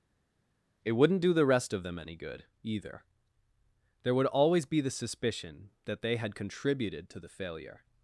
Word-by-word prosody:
It 110 Hz, -, -1 dB
wouldn't 155 Hz, +10 st, +5 dB
do 180 Hz, 0 st, +5 dB
the 160 Hz, -3 st, +5 dB
rest 125 Hz, -3 st, +3 dB
of 95 Hz, -4 st, -3 dB
them 90 Hz, -1 st, -8 dB
any 80 Hz, +1 st, -13 dB
good, -, -, -12 dB, 0.2 s
either. 110 Hz, -4 st, -7 dB, 1.0 s
There 125 Hz, -, +2 dB
would 135 Hz, +1 st, +4 dB
always 155 Hz, +4 st, +4 dB
be 155 Hz, +3 st, +1 dB
the 135 Hz, -2 st, -1 dB
suspicion 100 Hz, -, -5 dB
that 105 Hz, -, -6 dB
they 115 Hz, +1 st, 0 dB
had 110 Hz, -3 st, -5 dB
contributed 115 Hz, +2 st, -4 dB
to -, -, -14 dB
the -, -, -17 dB
failure. 85 Hz, +2 st, -11 dB
115 Hz, 170 wpm, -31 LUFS, 100-140 Hz, 1.0 s, wouldn't